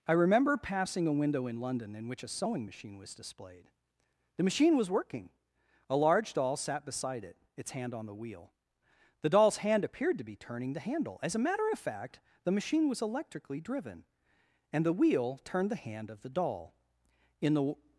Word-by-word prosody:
I 160 Hz, -, +5 dB
remember 220 Hz, -, +6 dB
passing 190 Hz, -5 st, -1 dB
a 150 Hz, -, +2 dB
window 145 Hz, -3 st, +1 dB
in 115 Hz, -1 st, -6 dB
London 120 Hz, -4 st, -5 dB
in 110 Hz, +2 st, -10 dB
which 125 Hz, +1 st, -9 dB
a -, -, -10 dB
sewing 225 Hz, -, -3 dB
machine 100 Hz, 0 st, -14 dB
was 100 Hz, -, -13 dB
displayed. 90 Hz, -2 st, -15 dB, 0.7 s
The 165 Hz, -, +1 dB
machine 290 Hz, -, +6 dB
was 220 Hz, -6 st, +1 dB
working. -, -, -3 dB, 0.6 s
A 135 Hz, -, +2 dB
large 165 Hz, +9 st, +4 dB
doll 130 Hz, +1 st, +1 dB
sat 150 Hz, 0 st, -4 dB
beside 130 Hz, -3 st, -5 dB
it, 85 Hz, -, -17 dB, 0.2 s
its -, -, -9 dB
hand 125 Hz, -2 st, -7 dB
on 110 Hz, -2 st, -8 dB
the 105 Hz, -, -13 dB
wheel. 105 Hz, -5 st, -13 dB, 0.7 s
The 155 Hz, -, +1 dB
doll's 210 Hz, +1 st, +7 dB
hand 215 Hz, 0 st, +2 dB
appeared 350 Hz, +7 st, 0 dB
to -, -, -9 dB
be 105 Hz, -2 st, -13 dB
turning 120 Hz, +5 st, -7 dB
the -, -, -7 dB
handle. 280 Hz, -, -4 dB
As -, -, -2 dB
a 230 Hz, -, +1 dB
matter 405 Hz, +6 st, +1 dB
of 430 Hz, -, -1 dB
fact, -, -, -8 dB, 0.2 s
the 175 Hz, -, +1 dB
machine 305 Hz, +10 st, +2 dB
was 240 Hz, -4 st, -3 dB
electrically 175 Hz, -, -5 dB
driven, 260 Hz, +11 st, -8 dB, 0.7 s
and 155 Hz, +2 st, +1 dB
the 165 Hz, -, +4 dB
wheel 135 Hz, -, +3 dB
turned 185 Hz, +1 st, -1 dB
the 240 Hz, -, -2 dB
hand 110 Hz, -, -10 dB
of 105 Hz, -2 st, -16 dB
the 130 Hz, -, -11 dB
doll. 130 Hz, -, -3 dB, 0.7 s
In 150 Hz, -, +3 dB
the 145 Hz, 0 st, +1 dB
150 Hz, 195 wpm, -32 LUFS, -, 0.7 s, doll's